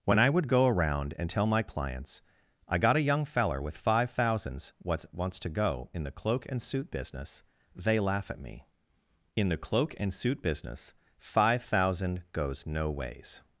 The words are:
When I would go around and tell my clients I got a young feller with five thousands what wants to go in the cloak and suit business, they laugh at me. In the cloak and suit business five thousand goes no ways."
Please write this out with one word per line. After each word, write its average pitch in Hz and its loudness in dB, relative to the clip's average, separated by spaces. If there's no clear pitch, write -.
When 101 4
I 117 6
would 156 2
go 127 6
around 76 2
and 85 -2
tell 104 0
my 110 2
clients 65 -6
I 90 0
got 113 4
a 156 2
young 143 2
feller 87 0
with 76 -6
five 113 2
thousands 110 -2
what 82 -2
wants 90 -4
to - -4
go 78 0
in 82 -2
the 69 -4
cloak 120 -2
and 123 -4
suit - -4
business, - -8
they 110 2
laugh 98 0
at - -8
me. 58 -12
In 101 4
the 82 4
cloak 135 0
and 98 -2
suit - -2
business 73 -4
five 117 2
thousand 92 2
goes 69 -2
no 78 -2
ways." 67 -6